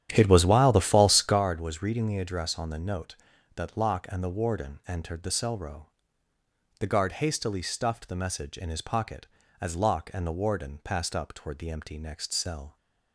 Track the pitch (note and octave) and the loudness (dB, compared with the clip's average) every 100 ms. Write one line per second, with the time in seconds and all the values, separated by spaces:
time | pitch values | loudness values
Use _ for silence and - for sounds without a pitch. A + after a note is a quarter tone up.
0 | - - G2+ F2+ F2+ A2+ C3+ A2 - G#2+ | 2 4 8 8 8 8 8 6 6 6
1 | G2+ - - G2+ G2 E2 E2 D#2 G2+ A2+ | 8 6 4 2 2 -2 -6 -4 -4 -2
2 | A2 G2+ F2+ F2+ D#2 - D#2+ D#2 F2+ F#2 | -2 -2 -4 -4 -4 -6 -6 -6 -4 -6
3 | D#2 - _ _ _ - E2+ - A2 F2+ | -8 -20 _ _ _ -8 -6 -2 -2 -2
4 | - F#2 F2+ F#2+ A#2 G#2+ C#2 C#2+ - E2+ | -6 -6 -4 -2 -2 -2 -6 -12 -8 -8
5 | - E2 F#2 - A#2 A2+ D2+ D2 D2+ _ | -6 -10 -4 -4 -4 -6 -10 -14 -20 _
6 | _ _ _ _ _ _ _ _ G2+ G#2+ | _ _ _ _ _ _ _ _ 0 0
7 | F#2+ - D#3 - A#2 G2 - - A#2 A2+ | 0 -2 -4 -2 -4 -4 -6 -4 -4 -4
8 | - F2+ F#2 - D2 - F2 D#2+ - A2+ | -8 -6 -4 -6 -10 -10 -8 -8 -2 -4
9 | A2 - - _ _ _ F#2 E2+ G#2+ E2+ | -4 -12 -18 _ _ _ -6 0 0 0
10 | - G2 E2+ E2+ G#2+ G2+ C#2 D2 - F#2 | -4 -6 -4 -2 -2 -2 -6 -12 -4 -4
11 | D#2+ F#2 D2 - D#2+ D2 E2 D#2 - D2+ | -2 -6 -8 -12 -12 -8 -8 -8 -8 -12
12 | D#2 D2+ - - F#2 D#2 C#2 _ _ _ | -12 -10 -6 -6 -6 -10 -14 _ _ _
13 | _ | _